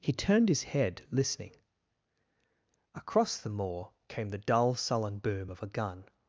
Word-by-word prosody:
He 145 - +1
turned 210 - +5
his 135 -7 +3
head, 130 -11 -1
listening. 135 +2 -1 1.4
Across 220 0 +1
the 110 - -7
moor 95 -4 -5 0.2
came 110 -3 -6
the 100 0 -8
dull 120 +2 +4
sullen 110 -4 -1
boom 95 -3 -3
of 90 +2 -13
a 105 - -6
gun. 100 -3 -5
110 Hz, 155 wpm, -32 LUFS, 100-130 Hz, 1.4 s, turned